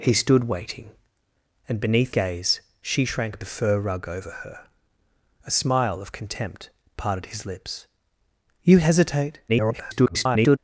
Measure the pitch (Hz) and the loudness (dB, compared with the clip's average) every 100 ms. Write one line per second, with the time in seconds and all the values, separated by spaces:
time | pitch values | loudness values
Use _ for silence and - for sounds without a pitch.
0 | - 117 - 131 117 90 - - 107 _ | 2 0 4 2 2 -8 -8 -16 -18 _
1 | _ _ _ _ _ _ - 110 107 113 | _ _ _ _ _ _ -6 -4 2 2
2 | 127 113 92 87 92 - _ _ - - | 2 0 -2 -4 -4 -4 _ _ -4 -2
3 | 127 - 110 104 104 - 110 104 101 92 | -2 -4 -6 -8 -14 -2 0 0 0 -6
4 | 87 90 95 - - - - _ _ _ | -8 -10 -10 -14 -16 -16 -20 _ _ _
5 | _ _ _ _ - - 131 131 120 90 | _ _ _ _ -6 -4 0 0 0 -4
6 | 101 - 104 - 104 87 - _ _ - | -10 -12 -12 -8 -8 -8 -20 _ _ -6
7 | 107 92 - 107 101 90 - - - _ | -4 -4 -6 -12 -10 -12 -12 -16 -16 _
8 | _ _ _ _ _ _ - 185 160 165 | _ _ _ _ _ _ 6 8 8 4
9 | 170 143 143 - - 113 110 - - - | 2 0 -4 -8 0 2 2 -4 -10 2
10 | 123 - 131 117 127 139 | 2 4 2 4 6 6